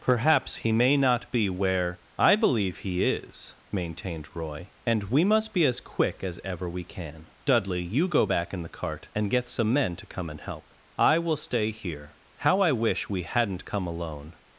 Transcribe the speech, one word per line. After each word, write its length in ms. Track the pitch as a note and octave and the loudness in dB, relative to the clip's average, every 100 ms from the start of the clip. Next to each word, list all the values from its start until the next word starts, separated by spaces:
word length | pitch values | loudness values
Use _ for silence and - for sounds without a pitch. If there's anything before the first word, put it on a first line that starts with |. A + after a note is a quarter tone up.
"Perhaps 560 | - B2 C#3 C#3+ - - | 2 2 4 4 2 -2
he 140 | A2+ | 0
may 260 | A2 B2+ C#3+ | 4 4 4
not 340 | C3+ A#2+ - | 4 2 0
be 160 | A#2+ G2+ | 0 0
where." 540 | F#2 F#2+ F#2 F2+ F#2 - - | 2 2 2 0 -4 -12 2
"I 180 | B2 | 2
believe 440 | G#3+ G#3+ A#2+ G2 F2 | 4 2 2 0 -2
he 240 | G2 F2+ | -2 0
is," 500 | A#2 G#2+ - - - - - | 0 0 -6 -14 -14 -16 -4
maintained 640 | G2 F2 D#2+ F#2+ D#2+ D2+ | -2 -2 -4 -6 -6 -6
Roy; 360 | E2 D#2+ D2 F2+ _ | -6 -6 -6 -12 _
"and 200 | - A2+ | 0 0
we 180 | G2 C3 | 2 2
must 300 | F#3+ G#3+ G#3+ | 4 2 0
be 100 | F3+ | 0
as 160 | C#3+ A#2+ | 2 0
quick 440 | - - A#2 - | -8 0 0 0
as 160 | F#2 E2+ | -6 -4
ever 240 | F#2+ F2 F2+ | -6 -4 -4
we 160 | F2+ | -4
can. 460 | F2 - E2 D#2 D#2+ - | -6 -8 -8 -10 -18 -6
Dudley 380 | - B2 G2 F2+ | 2 2 2 -2
you 240 | F2 A#2 F3+ | 0 0 2
go 180 | D3 | 2
back 300 | G2+ F2+ E2+ | 2 2 0
in 80 | F#2 | -4
the 80 | E2 | -6
cart 400 | - E2 D#2 - | -4 -4 -4 -6
and 160 | A2 G#2 | -2 0
get 160 | B2 B2 | 0 -2
some 280 | - A2 | -2 2
men 240 | C#3 G#2 E2+ | 2 0 -4
to 80 | - | -8
come 240 | - E2+ | -6 -6
and 100 | D#2+ | -6
help. 340 | - D#2 - - _ - | -8 -10 -12 -20 _ 2
I 200 | A#2+ E3 | 2 4
will 180 | E3+ D3+ | 0 -2
stay 340 | - A#2+ G#2+ | 0 0 0
here. 460 | G2+ F2+ D2 D2 - _ - | -2 -6 -6 -10 -20 _ -2
How 240 | C#3+ F#3+ | 0 2
I 100 | F#3 | 2
wish 380 | A#2+ A2+ F#2 - | 2 2 0 -2
we 140 | G2 | -4
hadn't 420 | E2 A#2+ A2 F#2 - | 0 0 0 -2 -4
come 200 | G#2 F2+ | -2 -2
alone!" 500 | E2+ E2 D2+ D2 - _ | -2 -4 -6 -10 -16 _